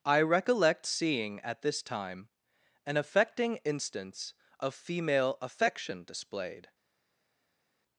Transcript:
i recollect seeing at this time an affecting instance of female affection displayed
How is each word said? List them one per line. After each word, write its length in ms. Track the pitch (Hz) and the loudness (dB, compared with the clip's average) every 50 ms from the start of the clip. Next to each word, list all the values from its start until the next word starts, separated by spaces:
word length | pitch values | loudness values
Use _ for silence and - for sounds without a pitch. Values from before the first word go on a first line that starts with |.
| _ | _
i 180 | 143 143 151 | 4 4 4
recollect 640 | 160 160 170 185 - - 247 220 175 156 175 - - | 6 6 4 2 4 2 2 6 6 4 4 2 -4
seeing 520 | - - - 165 160 147 117 110 104 101 101 | -6 -4 -2 0 0 0 0 -2 -4 -6 -8
at 200 | - 120 117 _ | -8 -8 -8 _
this 220 | - 147 143 - - | -2 -2 -2 -2 -8
time 460 | - 123 107 98 92 92 92 104 _ _ _ _ _ _ _ _ _ _ _ _ | -6 -6 -6 -6 -6 -10 -12 -14 _ _ _ _ _ _ _ _ _ _ _ _
an 100 | 143 147 | -2 -2
affecting 600 | 147 147 - - 196 226 226 _ - 240 233 226 - _ | 0 -2 4 4 4 4 4 _ -2 -2 -2 -2 -2 _
instance 680 | 151 147 143 - - - 104 95 95 - - - - - _ _ _ _ _ | -2 -2 -2 -4 -6 -6 -8 -8 -8 -12 -12 -14 -14 -14 _ _ _ _ _
of 160 | 135 135 - | -6 -6 -6
female 640 | - - - 175 175 165 151 143 135 131 131 135 _ | -6 -8 -4 -4 -2 0 2 2 4 2 2 -2 _
affection 640 | 131 127 - - 226 233 - - - - 98 90 85 | -10 -12 0 0 0 0 0 -2 -8 -8 -8 -10 -10
displayed 680 | - 92 - - _ 101 98 92 87 82 - 90 _ _ _ _ _ _ _ _ _ _ _ _ _ _ _ _ _ _ _ _ _ _ _ _ _ _ | -12 -12 -14 -12 _ -8 -6 -6 -6 -8 -12 -18 _ _ _ _ _ _ _ _ _ _ _ _ _ _ _ _ _ _ _ _ _ _ _ _ _ _